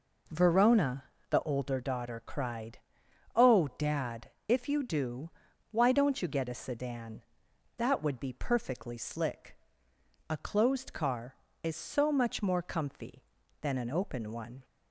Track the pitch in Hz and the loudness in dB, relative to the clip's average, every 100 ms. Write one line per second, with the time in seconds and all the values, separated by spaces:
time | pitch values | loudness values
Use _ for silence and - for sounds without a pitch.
0 | _ _ _ 160 180 170 214 233 135 131 | _ _ _ 2 4 6 6 6 4 -2
1 | - _ _ - 160 139 135 131 123 123 | -10 _ _ 0 2 -2 0 -2 -2 -4
2 | 120 117 - - 123 117 113 - _ _ | -4 -8 -6 -4 -2 -4 -10 -14 _ _
3 | _ _ - - 247 214 147 - 147 151 | _ _ -2 6 8 8 4 0 0 0
4 | 127 117 - _ - 247 - 294 254 156 | -2 -6 -12 _ 0 0 2 -2 0 -2
5 | 127 123 165 _ _ _ _ 214 240 254 | -2 -4 -10 _ _ _ _ 2 4 4
6 | 285 269 165 139 123 120 - 120 123 120 | 2 0 -2 -2 -2 -6 -8 -6 -6 -8
7 | 113 113 _ _ _ _ _ - 233 277 | -10 -12 _ _ _ _ _ -4 -2 0
8 | 151 131 135 - - 240 - 127 123 120 | -2 -2 -6 -4 0 0 0 -8 -8 -10
9 | - - 160 - - - _ _ _ _ | -8 -2 -2 -2 -18 -20 _ _ _ _
10 | _ _ _ 156 - 208 240 269 - - | _ _ _ -8 -2 2 2 2 -6 -2
11 | 147 120 123 _ _ _ 165 - - - | -2 -2 -6 _ _ _ -6 -6 -4 0
12 | 294 285 240 - 196 180 - 170 143 - | 2 2 0 0 -2 -2 -2 -4 -4 -6
13 | 110 - _ _ _ _ 147 131 120 151 | -14 -14 _ _ _ _ -4 -2 -2 -2
14 | 202 127 107 117 113 127 - _ _ | -2 -4 -6 -8 -10 -14 -18 _ _